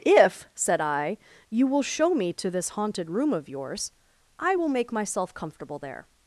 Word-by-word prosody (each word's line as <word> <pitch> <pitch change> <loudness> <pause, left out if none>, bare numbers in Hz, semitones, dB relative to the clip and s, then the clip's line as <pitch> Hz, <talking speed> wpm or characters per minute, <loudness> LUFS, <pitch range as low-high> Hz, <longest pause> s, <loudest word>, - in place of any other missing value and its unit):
"If," 385 - +7
said 165 - +2
I, 150 +6 -1 0.3
"you 250 +5 +4
will 280 +1 +2
show 320 +6 +2
me 175 - 0
to 190 - -3
this 180 -1 -2
haunted 210 -5 -4
room 270 - +1
of 150 - -4
yours, 135 +8 -6 0.5
I 370 +2 +3
will 335 -4 +1
make 245 -2 -1
myself 205 -4 -2
comfortable 150 -3 -10
there." 135 -3 -12
195 Hz, 180 wpm, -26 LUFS, 160-265 Hz, 0.5 s, If